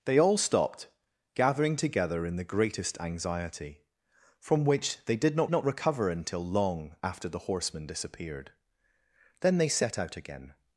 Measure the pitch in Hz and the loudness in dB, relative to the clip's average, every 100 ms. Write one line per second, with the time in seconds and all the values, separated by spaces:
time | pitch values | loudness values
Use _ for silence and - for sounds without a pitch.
0 | - 135 180 202 - 95 73 - - _ | 4 6 6 4 2 2 2 -2 -20 _
1 | _ _ _ - 131 139 151 156 151 - | _ _ _ 2 2 4 0 0 0 0
2 | 87 85 85 87 90 98 110 101 92 - | 0 0 -2 -4 -2 0 0 0 -8 -6
3 | 85 85 90 87 85 - 73 76 _ _ | -6 -4 -4 -4 -6 -8 -12 -14 _ _
4 | _ _ _ _ - 156 143 139 - - | _ _ _ _ 0 2 4 2 0 -6
5 | - 113 156 156 151 165 139 131 160 139 | -2 2 2 2 2 2 0 0 -2 2
6 | 98 85 82 90 87 101 98 85 78 - | 0 0 -4 -6 0 0 0 -2 -10 -6
7 | 92 - 87 85 - 95 - 80 76 78 | -6 -6 -8 -6 -4 -2 -4 -8 -10 -8
8 | - - 82 71 67 _ _ _ _ _ | -10 -10 -10 -10 -12 _ _ _ _ _
9 | _ _ _ _ 185 180 156 - 117 - | _ _ _ _ 2 4 2 2 0 0
10 | 87 82 73 69 65 - _ | -4 -6 -12 -12 -14 -20 _